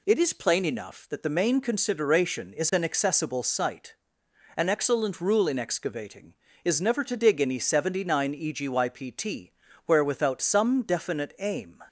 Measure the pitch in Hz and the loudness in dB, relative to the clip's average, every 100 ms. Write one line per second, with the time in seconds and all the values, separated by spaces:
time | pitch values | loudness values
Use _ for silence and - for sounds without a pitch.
0 | - 233 339 - - 175 180 117 92 - | 4 4 2 2 2 2 2 -2 -8 -16
1 | - 143 151 156 220 269 262 208 - 156 | -12 -6 -2 0 2 2 0 -2 -2 -2
2 | 143 165 180 - 90 101 160 180 165 - | 2 4 2 -4 -8 -4 0 0 0 0
3 | 196 170 151 127 - - 160 87 - - | 0 0 -2 -2 -4 -2 -4 -6 -18 -20
4 | _ _ _ _ - - 175 208 - 233 | _ _ _ _ -10 -4 -2 0 0 0
5 | 214 - 180 220 175 131 113 - 135 110 | 0 -2 2 4 2 0 -4 -6 -6 -6
6 | 104 - 80 _ _ _ 175 147 196 247 | -12 -16 -20 _ _ _ -2 0 0 0
7 | - 233 226 151 131 127 - 151 165 185 | -2 4 4 4 0 0 0 0 0 -4
8 | 180 147 139 147 156 147 143 127 127 - | 0 0 0 -4 -6 -6 -2 0 0 -4
9 | 127 - 214 139 90 _ _ - - 160 | -12 -6 -6 -6 -10 _ _ -14 2 4
10 | 143 135 143 131 - 202 226 262 226 175 | 4 0 0 0 0 2 4 0 0 -2
11 | - 156 147 - 202 165 90 73 - | -2 -4 -6 -6 -6 -6 -8 -20 -20